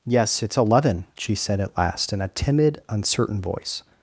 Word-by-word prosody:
Yes, 120 -2 +2
it's 110 +3 -4
eleven," 115 - +4
she 110 - -2
said 100 0 -1
at 95 - -5
last - - 0
in 100 - -3
a 95 - -3
timid, 150 +9 +2
uncertain 105 -1 0
voice. 90 - -6
110 Hz, 180 wpm, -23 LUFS, 100-125 Hz, -, eleven